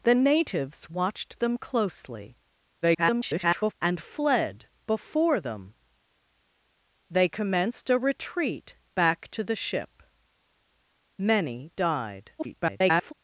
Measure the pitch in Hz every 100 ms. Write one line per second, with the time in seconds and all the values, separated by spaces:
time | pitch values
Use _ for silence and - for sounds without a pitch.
0 | 233 247 269 311 320 170 139 - - 170
1 | 185 - - - 240 240 - 247 202 -
2 | - 110 101 - _ _ _ _ 170 165
3 | 170 240 - - 175 175 214 - 175 175
4 | - - 294 240 117 101 - _ - 220
5 | - 302 330 247 127 107 95 _ _ _
6 | _ _ _ _ _ _ _ _ _ _
7 | _ 175 185 - 202 185 196 - - 247
8 | 262 269 - - 285 143 - - _ -
9 | 170 170 - - 196 220 - 160 85 _
10 | _ _ _ _ _ _ _ _ _ _
11 | _ - 202 220 151 120 151 - 175 147
12 | 110 98 - - 196 - 165 98 185 165
13 | - -